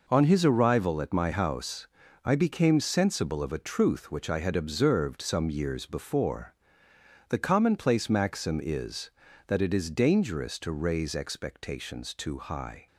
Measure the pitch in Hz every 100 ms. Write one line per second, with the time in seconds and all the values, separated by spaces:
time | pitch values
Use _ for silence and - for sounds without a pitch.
0 | _ 131 147 190 165 120 117 120 90 78
1 | 73 92 85 95 85 62 - - - _
2 | - _ 123 139 170 - 165 156 - -
3 | 190 - 76 73 69 78 - - 220 73
4 | - 76 - 80 90 87 78 78 147 104
5 | 73 65 - 90 80 73 69 65 - 73
6 | - 143 95 58 58 _ _ _ _ _
7 | _ - _ 117 - 196 226 214 - 117
8 | - 107 98 - 90 78 71 73 58 -
9 | - _ - - - 98 95 101 82 78
10 | 127 202 156 78 62 - - 76 85 82
11 | 78 71 69 - 76 _ - 67 - 62
12 | 62 - 80 69 - 73 62 55 _